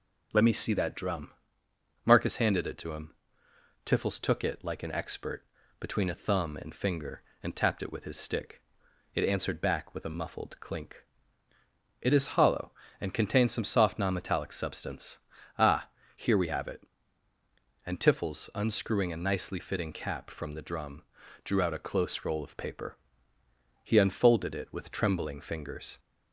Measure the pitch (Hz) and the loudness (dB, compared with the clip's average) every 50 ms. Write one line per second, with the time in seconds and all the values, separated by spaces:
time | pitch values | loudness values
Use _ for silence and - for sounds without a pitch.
0 | _ _ _ _ _ _ - 107 110 117 107 - - - 107 90 85 82 80 - | _ _ _ _ _ _ 4 6 6 6 6 4 4 4 2 0 0 -2 -4 -4
1 | 92 92 87 78 76 - - _ _ _ _ _ _ _ _ _ _ _ _ _ | -4 -4 -4 -4 -8 -12 -16 _ _ _ _ _ _ _ _ _ _ _ _ _
2 | _ 113 120 110 - 113 - - 120 107 98 90 80 78 76 - - 82 78 78 | _ 4 4 4 4 0 0 2 2 2 2 2 0 -2 -6 -6 -6 -6 -6 -6
3 | 80 78 _ _ _ _ _ _ _ _ _ _ _ _ _ _ _ - 131 117 | -10 -12 _ _ _ _ _ _ _ _ _ _ _ _ _ _ _ 0 0 2
4 | - 104 - - - - - - - 87 - - - 85 82 - - 82 - - | 2 -2 -2 -2 0 0 0 0 0 -4 -4 -4 -6 -6 -6 -4 -6 -4 -4 -4
5 | - - - - - - - - _ _ _ _ _ _ _ _ - - - 110 | -4 -4 -6 -4 -4 -6 -6 -6 _ _ _ _ _ _ _ _ -8 -4 0 0
6 | 95 90 87 - - - 101 95 87 80 73 - - - - - - 98 90 82 | 0 0 -2 -2 0 2 2 2 2 -2 -4 -8 -10 -10 -8 -2 -2 -2 -2 -2
7 | 76 69 69 - _ _ _ _ - 82 - - - 95 - - - - - - | -6 -8 -10 -12 _ _ _ _ -8 -6 -2 0 0 0 0 -2 -8 -8 -8 -8
8 | - 80 78 - - - - 80 - - - - _ _ _ _ _ _ _ _ | -8 -6 -4 -4 -4 -2 -2 -4 -4 -8 -20 -20 _ _ _ _ _ _ _ _
9 | _ _ _ 101 90 92 101 95 - - 87 80 - 95 87 78 - - - - | _ _ _ 0 0 2 2 0 0 -2 -2 0 0 0 0 0 -4 -8 -12 -8
10 | - 82 80 82 82 - - - 50 - - _ - - - 80 76 - - - | -6 -6 -4 -4 -6 -6 -6 -10 -10 -10 -12 _ -10 -8 -8 -8 -8 -10 -16 -20
11 | _ _ _ _ _ _ _ _ _ _ _ _ _ _ _ _ _ _ _ _ | _ _ _ _ _ _ _ _ _ _ _ _ _ _ _ _ _ _ _ _
12 | - 127 147 139 - - - - 156 110 73 - - - _ - - - - _ | 0 4 4 4 4 4 4 6 6 6 4 2 -6 -10 _ -20 -20 -20 -10 _
13 | - 95 - - 107 - - 131 123 117 - - 104 - - 120 113 101 - - | -6 -4 0 0 0 4 4 4 4 4 2 0 0 2 6 6 4 4 4 0
14 | 101 95 92 90 - - 90 78 76 - - - - 78 - - - 71 64 - | 0 0 0 -2 0 0 -2 -2 -2 -4 -4 -4 -4 -4 -4 -4 -6 -6 -6 -6
15 | - - - - _ _ - - - - _ - 110 104 82 76 - _ _ _ | -8 -10 -10 -12 _ _ -20 -20 -20 -18 _ 2 4 4 4 2 -2 _ _ _
16 | _ _ _ - - 123 110 95 90 80 78 69 69 67 - - - _ _ _ | _ _ _ -4 2 4 4 4 4 0 -2 -2 -4 -4 -10 -10 -14 _ _ _
17 | _ _ _ _ _ _ _ _ _ _ _ _ _ _ _ _ _ 90 90 - | _ _ _ _ _ _ _ _ _ _ _ _ _ _ _ _ _ -6 -4 4
18 | - 156 143 - 87 80 76 - - - - 101 107 113 107 - - - 113 101 | 4 4 4 4 -2 -4 -2 -4 -6 -4 -4 -2 -2 0 0 -2 0 0 0 0
19 | 95 87 82 82 87 95 101 95 - - 98 87 - - 98 87 82 80 78 - | 0 -2 -2 -2 0 0 0 0 0 -2 -4 -6 -4 -4 -4 -4 -4 -6 -8 -6
20 | - 101 85 69 - - - - 82 76 73 78 76 - 87 80 76 71 69 73 | -6 -6 -6 -6 -8 -12 -10 -8 -8 -6 -6 -8 -6 -6 -6 -6 -6 -8 -10 -14
21 | - _ _ - - - - - _ - 101 95 90 85 80 76 - - - 98 | -16 _ _ -20 -20 -20 -20 -14 _ 0 2 2 2 2 0 -4 -8 0 0 0
22 | 90 - - - - 85 80 78 73 - - - - - - - - - - _ | 2 2 -2 -4 -2 -2 -2 -2 -4 -6 -10 -8 -8 -8 -6 -6 -10 -10 -10 _
23 | _ _ _ _ _ _ _ _ _ _ _ _ _ _ _ _ _ - 113 107 | _ _ _ _ _ _ _ _ _ _ _ _ _ _ _ _ _ 4 6 6
24 | 98 98 - - - 120 120 107 87 82 76 76 69 - - 80 - - - - | 6 6 2 6 6 6 6 6 0 -4 -6 -6 -8 -6 -8 -10 -8 -8 -2 0
25 | - 107 95 85 80 76 73 71 - - 85 80 73 - 69 - - - - - | 2 2 2 0 -2 -6 -6 -10 -8 -8 -8 -6 -6 -8 -8 -6 -6 -6 -6 -8
26 | _ _ _ _ _ _ | _ _ _ _ _ _